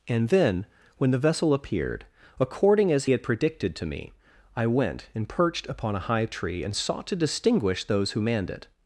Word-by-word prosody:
"And 115 -2 0
then, 110 - +4 0.3
when 135 -2 +3
the 130 - +2
vessel 155 +2 +3
appeared, 140 - -3 0.3
according 195 +8 +4
as 140 -2 +2
had 125 - +3
predicted 155 +7 -1
to 90 - -6
me, 75 -3 -9 0.4
I 115 -2 0
went 125 +4 0
and 110 -1 -5
perched 170 -1 0
upon 115 -6 -4
a - - -3
high 110 +4 0
tree 90 -5 -6
and 100 +1 -5
sought - - -2
to 205 - -2
distinguish 160 - +1
those 100 -2 0
who 110 - -2
manned 110 -5 -1
it. - - -12
125 Hz, 190 wpm, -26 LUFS, 110-160 Hz, 0.4 s, then